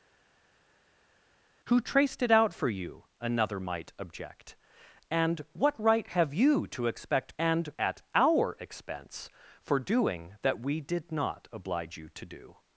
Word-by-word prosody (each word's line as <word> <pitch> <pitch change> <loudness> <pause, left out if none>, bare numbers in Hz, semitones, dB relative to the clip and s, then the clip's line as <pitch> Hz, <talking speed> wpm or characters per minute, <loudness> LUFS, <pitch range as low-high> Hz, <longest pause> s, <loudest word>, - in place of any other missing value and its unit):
Who 245 0 +5
traced 275 +3 +2
it 245 -2 +2
out 220 -1 +7
for - - -2
you, 95 -5 -7
another 115 -4 0
might 90 -3 -6
object, - - -12 0.5
and 165 -1 +1
what 290 -1 +1
right 225 0 +3
have 170 -5 +1
you 275 - +4
to 120 -5 -3
expect 120 +3 -2
and 165 -1 +1
at - - -1
our - - +5
expense - - -10 0.3
for 140 - +1
doing 125 - -1
that 135 -4 0
we 140 +5 -2
did 170 +2 -5
not 150 -3 -3
oblige 90 -6 -6
you 80 -1 -13
to 80 - -13
do? - - -17
150 Hz, 140 wpm, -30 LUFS, -, 0.5 s, out